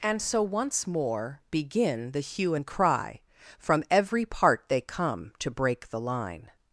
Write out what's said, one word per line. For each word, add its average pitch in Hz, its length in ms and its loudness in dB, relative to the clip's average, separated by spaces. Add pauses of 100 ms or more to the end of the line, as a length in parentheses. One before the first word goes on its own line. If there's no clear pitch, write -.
And 214 180 0
so 226 200 0
once 214 460 -2
more 135 540 -2 (100)
begin 143 600 0
the 143 100 -4
hue 175 340 -2
and 147 120 -2
cry, 156 560 0 (380)
From 156 320 2
every 208 340 4
part - 440 4
they 131 120 2
come 113 580 -4
to 135 120 -4
break 123 400 -2
the 113 100 -4
line. 113 500 -6 (220)